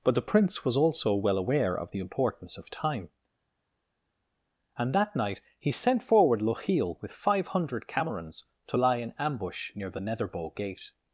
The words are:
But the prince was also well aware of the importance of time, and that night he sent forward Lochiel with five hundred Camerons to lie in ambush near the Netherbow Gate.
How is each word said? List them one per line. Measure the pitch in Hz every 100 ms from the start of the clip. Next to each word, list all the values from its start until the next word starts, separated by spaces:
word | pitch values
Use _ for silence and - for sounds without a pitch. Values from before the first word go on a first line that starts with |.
But | -
the | 123 -
prince | 214 190 -
was | 131 123
also | 160 - 110
well | 101 101 95
aware | 95 143 101 90
of | -
the | 98
importance | - - 123 - - -
of | -
time, | - 156 131 85 _ _ _ _ _ _ _ _ _ _ _ _ _ _ _ _ -
and | 123
that | 190 208 131
night | 104 101 _ _
he | 147
sent | - - 254
forward | - 220 165 113
Lochiel | 107 113 - 180 92 -
with | 104
five | - - 202 -
hundred | 185 156 117 -
Camerons | - 165 98 80 - - _ -
to | 127
lie | 127 123
in | 120 -
ambush | 151 131 92 - - 104
near | 95
the | 95
Netherbow | 98 110 101 90 80 -
Gate. | 101 92 - _ _